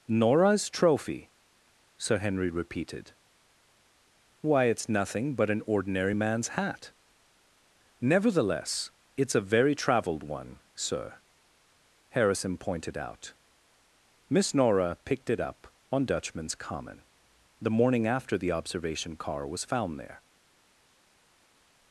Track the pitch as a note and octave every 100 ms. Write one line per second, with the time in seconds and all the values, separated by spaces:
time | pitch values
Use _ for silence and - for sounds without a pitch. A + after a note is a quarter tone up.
0 | - A2+ A2+ D3 G3 G#3 - - F3 C3+
1 | - C2+ - _ _ _ _ _ _ _
2 | - G#2 G#2 F#2+ F#2 E2+ E2+ F2+ D#2 A#1+
3 | - _ _ _ _ _ _ _ _ _
4 | _ _ _ _ D3+ C#3 B2 G#2+ - G#2
5 | F#2+ G2+ C#3+ A#2 G#2+ G#2+ - G#2 F#2+ F#2+
6 | F#2+ G#2 G#2+ A2+ A#2 - C3+ - - _
7 | _ _ _ _ _ _ _ _ _ _
8 | B2 F3+ A3+ E3+ G#2 D#2+ - - - _
9 | _ - C3+ B2 G2 A2 C#3 D3 - A#2+
10 | F#2 D#2 D2 C#2+ B1+ B1+ _ - - C#2+
11 | - - _ _ _ _ _ _ _ _
12 | _ C3 G#2 F#2+ G2 F2+ - E2+ - D2
13 | B1+ A1+ - _ _ _ _ _ _ _
14 | _ _ _ D3 G3 C#3 B2 G2 F2 E2+
15 | - C3 - G#2+ D#2+ - - _ _ C3+
16 | B2 E2 - E2+ D#2 - - D#2 A#1 G1+
17 | _ _ _ _ _ _ A2 A2 B2 B2
18 | A2 B2+ - G2+ F2+ E2 - F#2 E2 D#2
19 | E2+ D#2 - D2 C#2+ F2 - B2+ F#2+ D2
20 | A#1 - _ _ _ _ _ _ _ _
21 | _ _ _ _ _ _ _ _ _